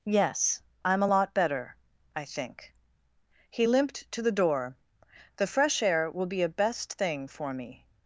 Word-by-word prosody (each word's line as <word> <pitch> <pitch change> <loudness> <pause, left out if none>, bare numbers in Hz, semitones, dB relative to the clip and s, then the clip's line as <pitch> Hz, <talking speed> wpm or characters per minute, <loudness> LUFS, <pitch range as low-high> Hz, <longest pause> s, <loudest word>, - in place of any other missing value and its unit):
"Yes, 205 -4 +2 0.2
I'm 190 +2 +3
a - - +4
lot 195 0 +3
better, 145 -10 0 0.4
I - - -5
think." - - -9 0.8
He 230 -1 +2
limped 270 +4 +1
to 230 - -5
the 235 0 +2
door. 145 - +1 0.6
"The 200 - +1
fresh 280 +7 +3
air 160 -6 +2
will 185 +2 -3
be 185 -1 -2
a 170 - +2
best 205 +8 -1
thing 155 -9 -3
for 140 0 -7
me." 130 -2 -11
190 Hz, 165 wpm, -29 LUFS, 160-210 Hz, 0.8 s, a